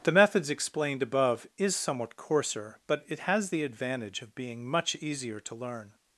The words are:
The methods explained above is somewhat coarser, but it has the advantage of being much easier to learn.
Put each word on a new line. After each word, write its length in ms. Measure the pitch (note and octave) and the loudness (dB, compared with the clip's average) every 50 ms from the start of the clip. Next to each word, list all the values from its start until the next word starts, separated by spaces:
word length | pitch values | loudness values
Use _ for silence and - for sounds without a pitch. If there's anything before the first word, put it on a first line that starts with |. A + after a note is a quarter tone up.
| - | 2
The 80 | E3+ | 6
methods 380 | D#3+ F#3+ G#3 G3+ - G3+ D3+ C#3 | 8 8 8 8 6 0 0 0
explained 540 | C#3 - - - - D#3 D3+ C#3+ C#3 C3 C3 | -4 -4 -4 -6 -2 -2 -2 -2 0 -2 -2
above 420 | A2+ A#2+ C3+ C3+ B2 A#2 A2 - - _ - | 0 4 4 4 4 4 0 -4 -18 _ -2
is 160 | G3 G3+ F3+ | 0 0 0
somewhat 400 | - - - C#3+ B2 A#2 - - | 0 -2 -2 -2 -2 -4 -8 -8
coarser, 640 | - - - D#3 D3 C3 - - A2 G#2 G#2+ G#2+ - _ | -18 -4 0 2 2 2 0 -6 -6 -8 -12 -16 -20 _
but 180 | - D3+ D3 - | -2 -2 -2 0
it 120 | - D#3+ C#3+ | -8 -8 -4
has 320 | - - F#3+ A3 G3+ F#3 | 0 0 0 0 0 0
the 160 | F3 D#3+ D3+ | -2 -2 -2
advantage 580 | C#3 A2+ - B2+ B2+ C3 B2 A2+ G#2 F#2 - | -4 -4 -4 -4 -4 -2 -4 -6 -8 -8 -10
of 100 | B2 G#2+ _ | -12 -10 _
being 280 | - B2+ B2 A#2 A#2 A#2+ | -10 -10 -8 -8 -10 -6
much 300 | B2+ D3+ E3+ E3 - - | -2 -2 0 0 -2 -6
easier 440 | - D#3 D3+ D3 C3+ B2+ A#2 G#2+ G#2+ | -4 -6 -6 -6 -6 -6 -8 -8 -8
to 160 | - - A#2 | -10 -12 -12
learn. 340 | A#2 B2 B2 A#2+ A2+ G#2+ G2+ A2 _ _ _ _ | -8 -8 -8 -8 -10 -12 -16 _ _ _ _ _